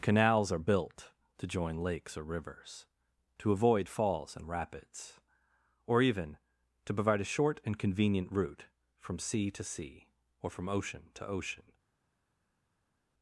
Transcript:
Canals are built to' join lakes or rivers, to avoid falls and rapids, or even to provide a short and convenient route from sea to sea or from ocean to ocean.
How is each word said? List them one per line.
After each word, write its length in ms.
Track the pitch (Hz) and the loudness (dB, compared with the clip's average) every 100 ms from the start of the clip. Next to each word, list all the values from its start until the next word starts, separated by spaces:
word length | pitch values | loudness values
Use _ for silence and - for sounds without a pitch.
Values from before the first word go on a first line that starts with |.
Canals 500 | - 107 113 113 98 | 6 6 6 4 2
are 140 | 85 | 0
built 460 | 80 98 78 - - _ _ - | 2 2 2 -10 -20 _ _ -12
to' 100 | 95 | -6
join 360 | 92 85 82 | -2 -2 -2
lakes 340 | 90 85 - - | -2 -4 -6 -10
or 80 | |
rivers, 640 | 78 82 73 69 - - - _ _ _ _ - | -6 -6 -8 -16 -18 -20 -20 _ _ _ _ -4
to 140 | 110 | 0
avoid 380 | 98 120 110 90 | 4 4 4 0
falls 440 | - 104 82 69 | -2 0 0 -4
and 140 | - 78 | -12 -6
rapids, 720 | 85 80 69 - - - - _ _ _ _ _ _ - | -6 -6 -10 -16 -18 -18 -20 _ _ _ _ _ _ 0
or 160 | 117 | 4
even 360 | 131 98 78 76 _ _ _ _ - | 4 2 -6 -10 _ _ _ _ -4
to 80 | |
provide 260 | 104 107 104 | 2 4 4
a 120 | 98 | 0
short 300 | - 147 151 | 2 0 0
and 160 | 113 104 | -4 0
convenient 500 | 104 92 104 98 90 | 0 4 4 2 0
route 360 | 95 80 - - _ _ | 0 0 -4 -20 _ _
from 240 | _ - 87 | _ -8 -6
sea 320 | - 113 101 | -4 -2 -2
to 140 | - | -4
sea 480 | - - 73 64 _ _ _ _ | -10 -10 -12 -14 _ _ _ _
or 100 | 87 | -10
from 180 | - 90 | -6 -2
ocean 400 | 101 - 73 80 | -2 -2 -10 -16
to 120 | - - | -14 -6
ocean. 460 | 95 - - - _ _ _ _ _ _ _ _ _ _ _ _ _ _ _ | -6 -6 -12 -16 _ _ _ _ _ _ _ _ _ _ _ _ _ _ _